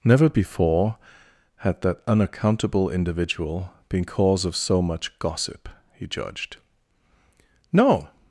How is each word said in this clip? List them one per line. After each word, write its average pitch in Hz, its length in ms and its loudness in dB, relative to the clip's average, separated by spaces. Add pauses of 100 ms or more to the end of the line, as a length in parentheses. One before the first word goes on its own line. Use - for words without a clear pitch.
Never 131 260 6
before 92 680 0 (600)
had - 240 -4
that 92 260 -2
unaccountable 107 840 0
individual 87 800 -4 (180)
been 92 160 -2
cause 95 400 2
of 87 100 -4
so 92 260 0
much 85 380 -4
gossip, - 500 -8 (240)
he - 140 -14
judged. - 500 -10 (1120)
No! 185 380 2 (220)